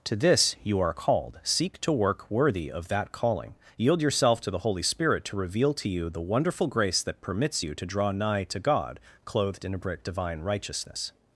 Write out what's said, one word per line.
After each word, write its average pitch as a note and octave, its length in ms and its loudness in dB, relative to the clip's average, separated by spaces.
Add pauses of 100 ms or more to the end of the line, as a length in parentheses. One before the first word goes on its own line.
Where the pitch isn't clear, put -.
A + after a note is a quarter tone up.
To A#2 100 -2
this D3 480 4
you G2+ 160 2
are E2+ 140 2
called. D2 500 -2
Seek - 380 -2
to - 100 0
work G2+ 380 2
worthy G#2 420 0
of E2 160 -6
that G2+ 240 -2
calling. A2 440 -2 (220)
Yield D3+ 240 4
yourself C3 400 4
to G#2 100 -4
the F2+ 80 -2
Holy F#2 240 0
Spirit B2+ 420 0
to - 100 -8
reveal G2+ 400 0
to - 140 -4
you F2 200 -2
the E2 120 -6
wonderful C#3+ 460 0
grace G#2 360 0
that - 180 -6
permits A2 420 -2
you D2+ 140 -6
to D2+ 120 -6
draw G2+ 260 0
nigh G2+ 340 0
to - 140 -6
God, F2 400 0 (260)
clothed G2 400 0
in F#2+ 100 -2
a - 20 -4 (260)
Divine F2 380 -4
righteousness. - 720 -6 (220)